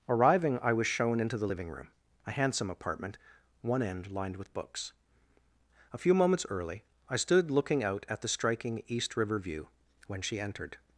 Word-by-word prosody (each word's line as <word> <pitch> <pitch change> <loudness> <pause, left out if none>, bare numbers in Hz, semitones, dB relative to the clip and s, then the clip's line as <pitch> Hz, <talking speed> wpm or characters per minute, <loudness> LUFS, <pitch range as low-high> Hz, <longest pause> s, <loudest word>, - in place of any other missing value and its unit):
Arriving, 130 +4 +6
I 120 -1 +4
was 115 -1 +2
shown 115 -1 +2
into 115 +2 -1
the 105 -1 -1
living 95 -4 -4
room, 80 - -12 0.4
a - - -6
handsome 130 -8 0
apartment, 85 - -6 0.4
one 125 +2 0
end 90 -2 -6
lined 95 -1 -5
with 100 0 -13
books. - - -7 1.0
A - - -7
few 180 +7 +5
moments 185 -1 +4
early, 95 +1 -6 0.2
I 130 - -1
stood 180 +1 +5
looking 145 0 +2
out 100 0 -2
at 110 - -5
the 115 - -5
striking 115 0 0
East 120 -1 -2
River 110 -1 +1
view, 80 -5 -8 0.4
when 95 -2 -8
she 110 +3 -2
entered. 100 -1 -7
115 Hz, 180 wpm, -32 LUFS, 100-130 Hz, 1.0 s, Arriving